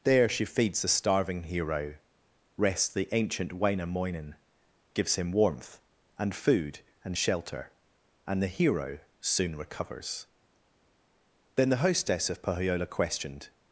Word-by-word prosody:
There 130 -3 +7
she 110 - 0
feeds 110 -5 +1
the - - -1
starving 95 -2 +3
hero, 80 -3 -3 0.6
Rests 95 -3 +3
the 95 -2 -2
ancient 110 -5 0
Wainamoinen, 90 -5 -2 0.6
Gives - - +3
him 90 -1 -3
warmth, 105 +2 +1 0.4
and 100 -2 -2
food, 75 -3 +1 0.2
and 90 -2 -5
shelter, 85 -1 -1 0.5
And 95 0 -1
the 95 - +2
hero 95 +1 0 0.2
soon 90 -5 +1
recovers. 75 - -7 1.3
Then 130 0 +5
the 130 +3 +2
hostess 185 -1 +3
of - - -6
Pohyola 90 -1 -1
Questioned 70 -3 -3
95 Hz, 125 wpm, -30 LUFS, 85-105 Hz, 1.3 s, There